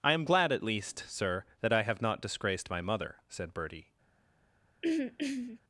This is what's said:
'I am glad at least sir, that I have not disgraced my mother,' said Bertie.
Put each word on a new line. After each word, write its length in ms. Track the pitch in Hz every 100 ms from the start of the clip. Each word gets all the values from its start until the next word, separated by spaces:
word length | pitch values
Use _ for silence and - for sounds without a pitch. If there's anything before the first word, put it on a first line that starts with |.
'I 100 | 139
am 120 | 160
glad 260 | 156 185 170
at 120 | 127
least 400 | 110 107 - - -
sir, 380 | - 98 90 - _
that 140 | 113
I 100 | 113
have 180 | 107 104
not 220 | 113 -
disgraced 480 | 104 - 101 95 -
my 100 | 87
mother,' 400 | 90 107 - - _
said 240 | - 85
Bertie. 400 | 85 80 80 - _ _ _ _ _ _ _ _ _ 330 320 254 - 285 269 240 226